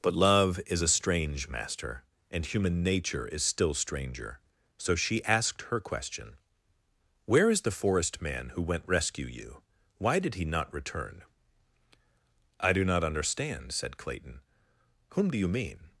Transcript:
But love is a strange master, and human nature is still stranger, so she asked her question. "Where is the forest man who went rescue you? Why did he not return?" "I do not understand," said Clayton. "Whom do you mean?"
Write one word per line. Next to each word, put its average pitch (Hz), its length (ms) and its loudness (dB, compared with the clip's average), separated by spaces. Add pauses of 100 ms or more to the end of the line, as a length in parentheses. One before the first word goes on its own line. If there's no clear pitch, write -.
But 87 140 2
love 95 500 6
is 87 160 0
a 85 60 2
strange 76 600 0
master, 60 560 -8 (280)
and 85 140 -4
human 90 360 0
nature 87 460 0
is 76 160 -4
still 82 300 2
stranger, 62 640 -6 (380)
so - 180 2
she - 300 0
asked 113 380 0
her 120 160 -4
question. - 580 -8 (880)
"Where 165 240 6
is 220 120 2
the 110 100 0
forest 92 500 0
man 64 280 -6
who 87 120 -6
went 85 260 -2
rescue 80 400 0
you? 57 340 -14 (360)
Why 147 220 0
did 185 160 -2
he 87 100 -2
not 78 280 -2
return?" 69 500 -8 (1400)
"I 92 140 4
do 95 100 4
not 90 200 4
understand," 78 720 -4
said - 240 -6
Clayton. - 440 -10 (720)
"Whom 196 160 2
do 131 80 -2
you 95 100 2
mean?" 95 420 -4 (100)